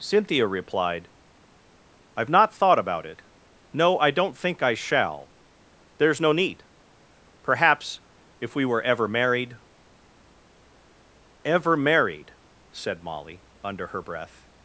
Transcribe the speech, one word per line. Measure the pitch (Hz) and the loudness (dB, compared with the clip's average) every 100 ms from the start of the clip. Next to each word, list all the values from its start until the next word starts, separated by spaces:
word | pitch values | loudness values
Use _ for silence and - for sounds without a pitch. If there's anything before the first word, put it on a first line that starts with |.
Cynthia | - 202 202 151 107 | 0 0 2 0 0
replied, | 95 - 98 87 85 87 - _ _ _ _ _ _ _ _ _ - | -2 -4 -2 -2 -4 -10 -20 _ _ _ _ _ _ _ _ _ -8
"I've | 117 | 2
not | 175 214 | 4 4
thought | - 190 147 | 2 4 4
about | 92 85 80 | 2 -6 -8
it | 78 - _ _ _ _ | -18 -20 _ _ _ _
no! | 139 175 185 | 0 2 4
I | 147 | 2
don't | 143 185 - | 2 -2 -4
think | 185 170 | -6 -2
I | 131 | -2
shall | 113 - 139 92 73 67 _ _ _ _ _ _ _ | -2 0 0 0 -4 -16 _ _ _ _ _ _ _
there's | 151 151 | 0 2
no | 160 | 2
need. | 151 185 - - _ _ _ _ _ _ _ | 2 -2 -6 -20 _ _ _ _ _ _ _
Perhaps, | - 123 160 147 - - _ _ _ _ | -4 4 4 4 -2 -16 _ _ _ _
if | 117 | -6
we | 143 | -2
were | 131 117 | 0 0
ever | 127 120 104 | 0 0 0
married" | 117 123 123 123 120 - _ _ _ _ _ _ _ _ _ _ _ _ _ _ _ _ _ | 0 0 -2 -4 -14 -20 _ _ _ _ _ _ _ _ _ _ _ _ _ _ _ _ _
"Ever | 143 175 165 160 | -2 0 2 2
married!" | 139 160 110 76 73 - _ _ _ | 4 2 2 -4 -18 -20 _ _ _
said | - 107 87 | -10 -8 -8
Molly, | 85 78 76 85 _ _ | -8 -12 -12 -20 _ _
under | 101 95 90 | -12 -10 -10
her | 98 | -10
breath. | 87 82 82 - - _ | -10 -12 -14 -20 -20 _